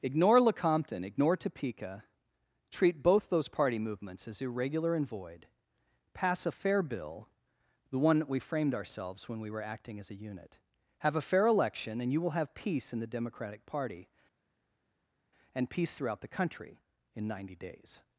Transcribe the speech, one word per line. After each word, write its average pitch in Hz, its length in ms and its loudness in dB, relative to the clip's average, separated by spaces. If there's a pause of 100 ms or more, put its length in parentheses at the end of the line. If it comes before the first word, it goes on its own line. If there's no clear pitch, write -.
Ignore 175 380 6
Lecompton; 160 640 2
ignore 143 340 2
Topeka; 101 680 -6 (680)
treat 170 320 4
both 190 260 6
those 160 180 2
party 131 300 2
movements 104 500 -6
as 113 140 -10
irregular 139 540 -2
and 151 100 2
void; 90 400 -10 (720)
pass 180 320 -2
a 160 40 0
fair 196 300 0
bill 95 480 -6 (640)
the 131 80 0
one 156 200 6
that 151 100 -2
we 135 100 0
framed 151 340 0
ourselves 101 540 -8
when 113 140 -6
we 107 100 -6
were 107 100 -6
acting 107 380 -10
as 101 100 -14
a 104 60 -10
unit; 98 420 -12 (420)
have 151 160 2
a 156 60 2
fair 185 240 2
election 123 560 2
and 123 100 0
you 147 80 2
will 170 120 0
have 156 240 -2
peace 151 380 -4
in 120 60 -4
the 113 80 -4
Democratic 113 600 -8
party, 110 420 -6 (1400)
and 127 160 -2
peace 170 240 -2
throughout 117 300 -4
the - 120 -14
country, - 440 -4 (360)
in 107 120 -4
ninety 98 280 -8
days. - 460 -16 (180)